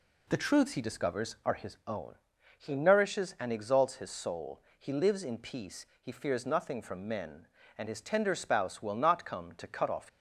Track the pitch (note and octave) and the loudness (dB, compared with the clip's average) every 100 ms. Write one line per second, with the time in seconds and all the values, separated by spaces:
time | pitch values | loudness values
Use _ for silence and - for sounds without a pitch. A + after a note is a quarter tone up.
0 | _ _ _ D3 - D4 C4+ - A2+ - | _ _ _ -2 4 4 6 0 -4 0
1 | F2+ F2+ A2+ - - A2 G2+ - - G#2 | 0 0 -6 -2 -2 -2 -6 -10 -8 -6
2 | B1 - _ _ _ _ - C#3 E3 G3+ | -8 -16 _ _ _ _ -6 4 8 8
3 | G3+ G#3 F3+ - B2 A2+ G#2 C3+ C3 - | 6 0 -4 -4 -4 -4 4 4 4 0
4 | F#2 - G#2+ E2+ C#2 C#2 _ _ - C#3 | -12 -6 -6 -4 -8 -12 _ _ -4 2
5 | F#3+ G3 D#3+ A2+ - C3 F#2 - - _ | 2 2 -6 -8 -8 -10 -10 -12 -18 _
6 | - - D3+ B2 B2+ D#3+ - B2 - F#2 | -14 -6 -2 -2 0 -2 0 -8 -6 -8
7 | G#2 G#2+ D#2+ D2+ - _ - - A2 G#2+ | -4 -6 -6 -12 -20 _ -18 -10 -8 -8
8 | - G#3+ G3+ E3 - A2+ F#2 - G#2+ G#2+ | -2 0 0 -2 2 2 2 -4 -6 2
9 | D#3 E3+ - G2 E2+ E2 - - C#3+ E2+ | 2 2 -2 -10 -10 -14 -14 -4 -2 -2
10 | - _ | -8 _